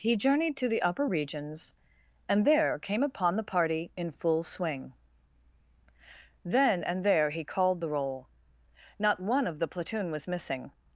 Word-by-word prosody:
He 230 Hz, +3 st, +3 dB
journeyed 280 Hz, +7 st, +2 dB
to 255 Hz, -2 st, +2 dB
the 225 Hz, -1 st, 0 dB
upper 230 Hz, +11 st, +1 dB
regions, 150 Hz, -, -2 dB, 0.6 s
and 205 Hz, +1 st, +4 dB
there 305 Hz, +1 st, +4 dB
came 210 Hz, +6 st, -1 dB
upon 195 Hz, -11 st, +1 dB
the 220 Hz, -, -1 dB
party 170 Hz, -4 st, 0 dB
in 170 Hz, -2 st, -4 dB
full 160 Hz, +2 st, 0 dB
swing. 150 Hz, -9 st, -2 dB, 1.5 s
Then 190 Hz, -3 st, +3 dB
and 185 Hz, +2 st, -2 dB
there 155 Hz, -7 st, +4 dB
he 165 Hz, +1 st, -4 dB
called 185 Hz, +3 st, +1 dB
the 165 Hz, -2 st, -3 dB
roll. 135 Hz, -3 st, -3 dB, 0.7 s
Not 210 Hz, -2 st, +3 dB
one 245 Hz, +8 st, +1 dB
of 165 Hz, -, -5 dB
the 165 Hz, -, -1 dB
platoon 180 Hz, +2 st, -4 dB
was 150 Hz, 0 st, -5 dB
missing. 175 Hz, -7 st, -3 dB
180 Hz, 160 wpm, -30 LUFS, 160-220 Hz, 1.5 s, and